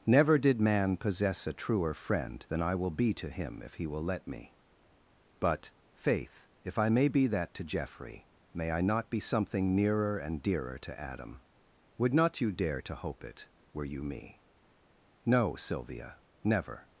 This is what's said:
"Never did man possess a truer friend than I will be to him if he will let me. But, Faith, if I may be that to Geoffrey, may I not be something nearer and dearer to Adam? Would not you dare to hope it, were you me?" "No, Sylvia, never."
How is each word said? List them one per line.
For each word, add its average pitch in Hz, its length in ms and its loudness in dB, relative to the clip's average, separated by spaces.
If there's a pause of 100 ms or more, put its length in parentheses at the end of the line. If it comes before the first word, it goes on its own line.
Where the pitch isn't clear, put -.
"Never 147 320 8
did 127 220 4
man 101 380 4
possess 95 480 0
a 78 80 -4
truer 87 400 0
friend 69 560 -4
than 82 120 -2
I 85 140 0
will 90 140 -2
be 104 260 0
to - 140 -8
him 67 340 -8
if 58 120 -16
he 82 100 -4
will 76 180 -4
let 90 240 -4
me. 58 280 -12 (840)
But, 82 320 0 (220)
Faith, - 540 -2 (160)
if - 160 -4
I 110 100 4
may 123 180 6
be 135 200 4
that 95 280 -2
to - 80 -8
Geoffrey, 69 640 -6 (260)
may 82 180 -2
I 82 100 0
not 107 300 0
be 110 80 0
something 98 560 0
nearer 104 420 2
and 76 240 -6
dearer 67 380 -2
to - 200 -12
Adam? 64 440 -12 (540)
Would 123 160 2
not 165 280 2
you 113 100 2
dare 78 320 -2
to 82 120 -8
hope - 280 -8
it, - 240 -16 (260)
were 76 120 -6
you 69 180 -6
me?" 65 380 -10 (840)
"No, 117 320 4
Sylvia, 62 680 -8 (220)
never." 92 440 0 (120)